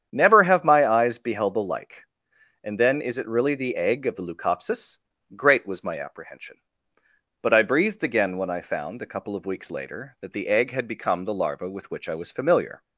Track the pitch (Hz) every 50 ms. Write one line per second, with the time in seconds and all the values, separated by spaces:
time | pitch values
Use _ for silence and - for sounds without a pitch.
0 | _ _ - 131 - - 220 214 185 175 190 175 156 156 147 147 143 110 113 117
1 | 120 120 117 - _ 123 104 104 107 101 95 - 101 90 76 57 - _ - -
2 | _ _ _ _ _ _ _ _ _ _ _ _ - 104 104 98 117 127 135 147
3 | - 123 117 131 - 113 113 120 127 147 147 131 131 127 - 85 87 98 120 143
4 | 127 117 90 - 90 85 82 - - 90 85 - - - 240 - - - - _
5 | _ _ _ _ _ _ - 104 127 143 139 - - 98 95 87 - 92 82 73
6 | 71 71 _ - 78 - - 67 - - - _ _ _ _ _ _ _ _ _
7 | _ _ _ _ _ _ _ _ - 117 117 110 110 98 127 151 190 214 202 _
8 | - 131 113 110 101 92 92 92 95 90 87 87 - - - 78 73 78 104 123
9 | 110 _ - 101 _ 107 101 95 87 95 95 92 - - 76 69 67 - - -
10 | 131 139 _ _ - 92 - 107 90 - 104 110 127 131 127 135 123 110 113 -
11 | - 110 92 87 92 107 104 95 87 78 73 _ 90 95 98 98 - - 82 76
12 | - 87 82 80 85 - - - 131 156 175 123 78 - - - _ _ _